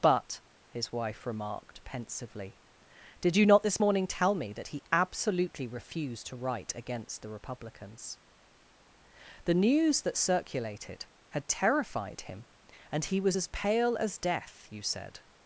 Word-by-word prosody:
"But," - - +4 0.3
his 120 -1 -5
wife 115 -1 -5
remarked, 105 -3 -7
pensively, 115 -5 -9 0.6
"did 175 0 +3
you 210 +1 +8
not 205 0 +10
this 210 -1 +1
morning 205 -3 +3
tell 185 +2 +3
me 135 - -5
that - - -10
he 145 -2 -9
absolutely 180 - +1
refused 120 +1 -7
to 130 - -9
write 125 -1 -4
against 120 -1 -7
the 110 - -11
Republicans? 110 -1 -11 1.3
The 170 - +3
news 285 - +5
that - - -2
circulated 130 - -1 0.2
had - - -6
terrified - - +1
him, - - -13 0.5
and 150 +1 -1
he 190 0 0
was 195 -1 +2
as 185 -2 0
pale 230 +3 +1
as 220 -3 -2
death, 175 -1 -3
you 105 -1 -13
said." - - -4
150 Hz, 145 wpm, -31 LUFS, 115-195 Hz, 1.3 s, not